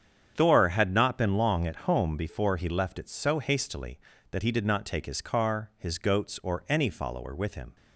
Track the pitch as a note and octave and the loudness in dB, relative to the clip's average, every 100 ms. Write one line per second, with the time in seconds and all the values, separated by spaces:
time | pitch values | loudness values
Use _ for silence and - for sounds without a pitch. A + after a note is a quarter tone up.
0 | _ _ _ - E3 C#3 F2+ F2 G2+ G2 | _ _ _ 2 6 8 6 4 2 4
1 | B2+ B2 G#2+ G2 A2+ F2+ E2+ - - D#3+ | 2 2 0 2 2 2 -2 -4 0 0
2 | E2 D2+ D#2+ - G2+ F#2 F2 E2+ F#2+ - | 0 -2 -4 0 0 0 0 -2 -2 -6
3 | - - C#3+ D#3 - C#3 - D2 B1+ B1 | -12 -4 -2 -2 -2 -2 -2 -8 -10 -12
4 | - - _ F#2 G#2 A#2 G#2 G#2 - E2 | -20 -20 _ -2 0 0 0 0 -2 -6
5 | C#2+ C#2+ - A#2+ A2 G#2+ G#2+ _ F2+ E2 | -4 -10 -4 -2 0 -2 -8 _ -8 -2
6 | G#2 G2+ G2+ - F#2 F2 - D3+ B2+ - | 2 2 0 -8 -4 -4 -2 0 0 -2
7 | C2 B1 B1+ D2 G2+ - A#1+ - _ | -6 -6 -8 -6 -6 -6 -12 -16 _